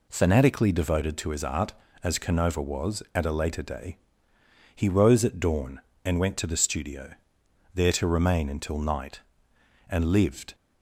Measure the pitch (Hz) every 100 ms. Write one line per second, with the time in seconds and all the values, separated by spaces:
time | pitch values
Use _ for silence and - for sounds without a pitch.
0 | _ - 87 107 139 - 107 87 80 78
1 | 76 76 82 76 73 73 107 - _ _
2 | 90 80 - 85 85 80 71 69 85 107
3 | - 90 80 78 82 82 71 64 76 -
4 | _ _ _ _ _ _ _ - 104 92
5 | 107 123 120 90 85 78 65 69 _ _
6 | 92 85 95 95 82 80 - 80 71 67
7 | 69 - _ _ _ _ _ 92 87 -
8 | 90 82 90 85 71 69 - 76 78 73
9 | 69 - _ _ _ _ _ _ _ 90
10 | 82 101 90 - - - _ _